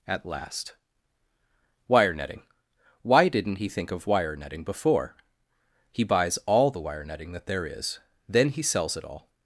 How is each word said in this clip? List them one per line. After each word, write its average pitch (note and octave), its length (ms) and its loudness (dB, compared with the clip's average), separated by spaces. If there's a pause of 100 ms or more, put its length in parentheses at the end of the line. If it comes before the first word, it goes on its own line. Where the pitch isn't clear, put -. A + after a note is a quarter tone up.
At F#2+ 180 -4
last. C#2+ 480 -10 (1120)
Wire G#2+ 260 6
Netting! C#2+ 300 -8 (600)
Why D3 260 6
didn't G2 280 -2
he G2+ 120 -4
think F2+ 220 -6
of F2+ 160 -6
Wire F2+ 280 2
Netting D2+ 280 -12
before? G2 520 0 (760)
He A#2+ 120 -2
buys F2+ 420 2
all B2 260 4
the G#2 100 -10
Wire D2+ 220 -8
Netting D#2 300 -10
that E2+ 140 -10
there F#2+ 180 -4
is. C2+ 340 -8 (280)
Then A#2 220 4
he D3 120 -6
sells E2+ 340 0
it - 100 -10
all. - 260 -16 (140)